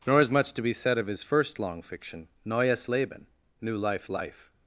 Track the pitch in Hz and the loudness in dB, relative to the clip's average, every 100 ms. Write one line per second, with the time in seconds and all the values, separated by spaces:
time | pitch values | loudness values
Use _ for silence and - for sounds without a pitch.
0 | - 143 135 139 135 - 117 110 127 120 | 6 6 6 4 2 0 0 0 0 0
1 | 104 101 - 147 139 - 98 85 - 90 | -2 -6 0 0 0 -4 -6 -6 -12 -14
2 | - 85 82 _ 107 113 127 117 - 123 | -12 -14 -16 _ -4 0 2 0 -2 -2
3 | 135 - - _ _ _ 113 107 104 98 | -2 -6 -20 _ _ _ -6 -2 -2 -4
4 | - 95 82 - - _ | -4 -6 -8 -12 -20 _